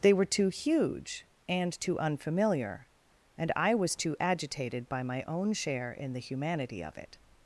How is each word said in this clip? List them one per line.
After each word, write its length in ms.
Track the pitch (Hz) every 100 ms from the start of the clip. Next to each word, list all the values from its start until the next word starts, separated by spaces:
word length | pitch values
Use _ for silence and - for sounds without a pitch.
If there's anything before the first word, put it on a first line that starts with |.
They 120 | 202
were 120 | 190
too 240 | 196 - 196
huge 760 | - 285 320 175 - - - - _ -
and 320 | 180 180 -
too 200 | - 175
unfamiliar, 880 | 156 143 - 170 214 160 107 92 - _ _ _ _ -
and 140 | 160
I 200 | - 180
was 200 | 233 175
too 200 | - 165 143
agitated 680 | 175 175 143 - 123 123 120
by 140 | 131
my 200 | 127 127
own 300 | - 165 202
share 380 | 214 160 131 123
in 220 | - 139
the 60 | 127
humanity 640 | - 135 151 170 123 104
of 140 | 78 -
it. 200 | - - - -